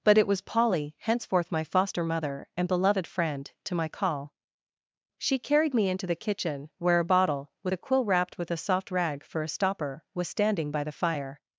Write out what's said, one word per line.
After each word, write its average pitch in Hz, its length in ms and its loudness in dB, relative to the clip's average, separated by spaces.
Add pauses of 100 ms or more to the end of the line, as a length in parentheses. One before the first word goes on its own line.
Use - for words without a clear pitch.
But 214 140 8
it - 100 4
was 196 140 0
Polly, 190 580 0
henceforth 220 520 0
my 160 120 0
foster 185 400 0
mother 165 540 -4
and 180 100 0
beloved 185 380 2
friend, 147 460 -4 (140)
to 185 100 -4
my 165 120 0
call. 151 460 -4 (840)
She - 200 -2
carried 294 380 0
me 202 140 4
into 185 180 -2
the 170 80 0
kitchen, 156 600 -6
where 175 240 2
a 170 40 0
bottle, 170 460 2 (100)
with 185 140 -2
a 180 60 0
quill 262 280 0
wrapped 180 320 0
with 170 140 -6
a 165 60 0
soft 185 340 -2
rag 170 320 -2
for 156 200 -4
a 156 60 -4
stopper, 160 640 -4
was 180 140 -4
standing 185 460 0
by 147 100 -2
the 147 100 -4
fire. 143 480 -4 (180)